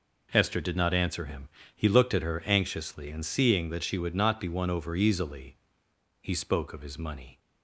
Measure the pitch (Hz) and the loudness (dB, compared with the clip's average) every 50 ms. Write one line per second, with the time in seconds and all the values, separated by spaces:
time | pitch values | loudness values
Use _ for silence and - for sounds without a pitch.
0 | _ _ _ _ _ _ - 110 98 - - 90 78 90 80 90 87 85 87 90 | _ _ _ _ _ _ 4 4 4 4 0 -4 -2 -2 0 0 0 2 2 2
1 | 90 87 - - 78 71 71 67 67 - _ - - - _ _ - 104 98 123 | 0 0 -2 -6 -8 -8 -8 -12 -12 -16 _ -20 -20 -20 _ _ 2 6 6 6
2 | 123 - - 90 - 85 80 80 - - 101 101 92 - - - 78 - - - | 6 6 0 0 0 0 -4 -4 0 2 2 2 2 0 -4 -8 -8 -8 -10 -10
3 | 71 73 78 80 80 - - - 135 120 104 87 85 80 82 85 - - - 92 | -10 -8 -8 -6 -6 -4 0 2 4 4 4 4 0 -2 -4 -4 -4 -4 -2 -2
4 | 85 87 82 95 104 110 110 - - 87 85 90 90 90 90 85 71 80 85 90 | -2 -2 0 2 2 2 0 0 -4 -4 -2 -2 0 0 0 -2 -2 -4 0 2
5 | 101 110 101 87 87 73 71 69 65 71 - _ _ _ _ _ _ _ _ _ | 2 2 2 0 -2 -6 -6 -12 -14 -16 -20 _ _ _ _ _ _ _ _ _
6 | _ _ _ _ _ - 92 - - _ 101 87 76 - - 71 69 71 69 - | _ _ _ _ _ -6 -4 -4 -2 _ 0 0 0 -4 -10 -12 -12 -12 -8 -6
7 | 80 78 73 67 67 65 - _ _ _ _ _ | -6 -6 -6 -8 -12 -16 -20 _ _ _ _ _